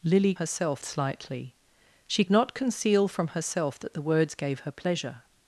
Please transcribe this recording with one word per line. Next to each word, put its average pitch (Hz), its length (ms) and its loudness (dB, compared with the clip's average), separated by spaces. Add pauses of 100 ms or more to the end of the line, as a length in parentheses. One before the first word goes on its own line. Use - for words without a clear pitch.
Lily 190 300 4
herself 160 500 -4
slightly: 135 680 -6 (520)
she - 240 2
not 220 240 4
conceal 208 540 2
from 170 220 -2
herself 160 500 -4
that - 140 -10
the 156 80 -6
words 156 340 2
gave 139 260 -4
her 147 100 -8
pleasure. 147 520 -4 (240)